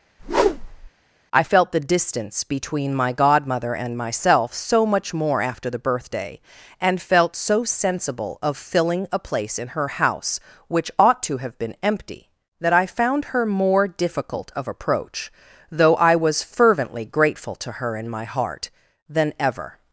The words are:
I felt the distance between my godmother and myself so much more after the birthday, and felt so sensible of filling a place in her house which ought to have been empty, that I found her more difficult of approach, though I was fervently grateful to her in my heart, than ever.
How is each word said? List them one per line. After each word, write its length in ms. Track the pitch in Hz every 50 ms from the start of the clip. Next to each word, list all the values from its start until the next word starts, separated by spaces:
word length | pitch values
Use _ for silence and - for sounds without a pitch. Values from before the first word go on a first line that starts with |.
| _ _ _ _ - - - - - 392 302 - - - - - - - _ _ _ _ _ _ _ _
I 120 | - 135 160
felt 260 | - - 185 175 -
the 100 | - 160
distance 600 | 143 139 180 180 - - - 123 104 98 - -
between 500 | - _ 143 135 - - - 147 139 139
my 200 | 139 131 123 127
godmother 600 | 123 123 139 143 147 151 147 135 127 123 120 120 120
and 220 | 80 123 123 120
myself 560 | 120 120 113 113 - - 185 160 131 113 120
so 320 | - - - - 240 226 220
much 300 | 220 208 196 - - -
more 260 | 160 156 151 139 110
after 300 | 107 127 117 - - 123
the 80 | 123 113
birthday, 640 | - 131 123 120 - - - 104 98 85 - - _ _ - - - - - _
and 200 | 180 185 185 180
felt 360 | - - 190 175 170 170 -
so 260 | - - - 208 214
sensible 760 | 247 - - - - 190 180 175 - - 127 120 110 95 - -
of 140 | - 151 139
filling 500 | - - - - 180 165 170 170 180 196 -
a 60 | - 196
place 380 | - - - 117 107 104 - -
in 100 | 120 123
her 200 | - 156 143
house 540 | 139 - - 160 127 98 71 - - - - _ - - - _ _
which 220 | 170 165 160 - - -
ought 220 | 190 233 240 - -
to 140 | - 147
have 220 | 123 135 123 - _
been 180 | 117 110 - _ -
empty, 480 | 208 214 190 - - - - _ _ _ _ _ _ _ _
that 120 | 165 170 170
I 140 | 175 190
found 380 | 185 - - 233 247 269 294 285
her 200 | - - 247 233
more 420 | 214 202 190 190 190 190 196 202
difficult 640 | 190 170 - 175 170 - 147 - - - - - - -
of 120 | 143 131
approach, 640 | 117 98 _ - - 135 98 - - - - - - _ _ - - - - - _
though 240 | 160 151 165 160 165
I 180 | - 170 165 170
was 280 | 170 160 156 151 - -
fervently 640 | - - - 240 226 202 151 127 - - 117 113
grateful 500 | 104 - 156 151 151 - - - - 92
to 160 | _ - 123 107
her 220 | - 127 117 110
in 140 | 107 110 117
my 160 | 113 110 113
heart, 460 | 110 - 135 120 92 73 - - - _ _ _ _ _ _ _
than 280 | - 147 160 156 151 - -
ever. 400 | 143 135 120 95 73 65 - _ _ _